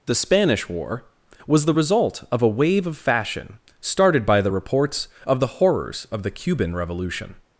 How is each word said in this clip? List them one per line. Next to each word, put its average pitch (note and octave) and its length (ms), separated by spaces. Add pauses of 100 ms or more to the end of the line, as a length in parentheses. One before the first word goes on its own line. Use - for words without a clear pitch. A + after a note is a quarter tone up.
The A#2+ 100
Spanish F3+ 520
War F2 380 (420)
was D3 180
the D#3 100
result D#3+ 580
of B2 120
a A#2 60
wave E3 360
of D#3+ 140
fashion A2+ 600 (220)
started E3 460
by G#2 160
the G2 80
reports C3+ 580 (180)
of C3 140
the B2+ 80
horrors B2 640
of G#2 120
the G2 80
Cuban A2 440
Revolution. F2 600 (240)